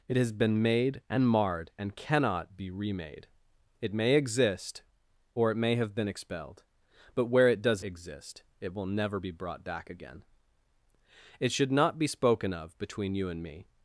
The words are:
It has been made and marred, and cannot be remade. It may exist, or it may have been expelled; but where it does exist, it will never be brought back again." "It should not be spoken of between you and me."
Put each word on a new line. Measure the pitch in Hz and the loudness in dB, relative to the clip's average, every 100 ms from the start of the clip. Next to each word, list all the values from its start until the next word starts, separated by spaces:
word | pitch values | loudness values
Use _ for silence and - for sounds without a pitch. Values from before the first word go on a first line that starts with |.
| - | 0
It | 127 | 0
has | 120 | 0
been | 107 110 110 | 2 2 4
made | 113 117 131 131 _ | 4 4 2 -2 _
and | 131 123 | 2 4
marred, | 113 101 85 82 - | 6 4 0 -8 -8
and | 101 | -8
cannot | - - 151 127 90 80 95 | -8 -2 2 2 0 -6 -10
be | 95 | -10
remade. | 92 104 95 78 - - _ _ _ _ _ | -4 -4 -4 -6 -12 -18 _ _ _ _ _
It | 107 | -4
may | 107 113 | 0 4
exist, | 147 131 113 113 92 - - _ _ _ _ _ | 4 2 2 2 0 -10 -16 _ _ _ _ _
or | 120 113 | 0 0
it | 107 | 2
may | 117 | 2
have | 117 120 | 2 0
been | 101 104 | -2 -4
expelled; | 95 - 87 73 - _ _ _ _ - | -6 -10 -10 -10 -16 _ _ _ _ -8
but | - | -4
where | 120 127 127 | 2 6 6
it | 107 | 6
does | 117 104 | 2 0
exist, | 104 87 85 71 - - _ _ | -4 -12 -14 -14 -16 -20 _ _
it | 98 | -8
will | 95 95 | -6 -4
never | 101 104 98 | -2 -2 -4
be | 92 | -6
brought | 82 90 73 | -8 -8 -8
back | 90 82 - | -8 -10 -10
again." | 90 67 65 _ _ _ _ _ _ _ _ _ - - - | -16 -16 -18 _ _ _ _ _ _ _ _ _ -20 -20 -4
"It | 127 | -2
should | - 135 | 0 2
not | 139 156 156 | 4 2 2
be | 151 | -4
spoken | - 123 113 98 | 2 2 4 0
of | 85 80 _ | -4 -8 _
between | 104 - 98 98 | -10 -4 -4 -2
you | 92 | -4
and | 85 | -4
me." | 82 80 92 _ | -10 -14 -20 _